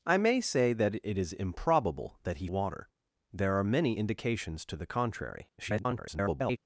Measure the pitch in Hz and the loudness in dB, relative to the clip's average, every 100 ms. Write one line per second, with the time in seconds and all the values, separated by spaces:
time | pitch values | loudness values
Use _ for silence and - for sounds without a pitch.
0 | - 185 220 254 - 135 123 113 107 104 | 4 4 4 2 2 2 2 4 2 2
1 | 104 95 87 95 95 - - 160 104 71 | -2 -2 -2 -2 -4 -2 4 4 4 -2
2 | 65 - - 82 92 95 98 - - _ | -8 -8 -6 -6 -2 -2 -2 -6 -14 _
3 | _ _ _ 110 98 98 101 131 151 107 | _ _ _ -2 2 2 2 2 2 0
4 | 107 110 120 110 - 80 - 78 85 120 | -2 -2 -2 -2 -4 -10 -8 -10 -6 -2
5 | 120 - 58 50 - - - 104 123 120 | -2 -4 -10 -10 -18 -14 -4 -2 -2 -4
6 | - - 101 139 123 123 | -6 -2 0 0 -2 -2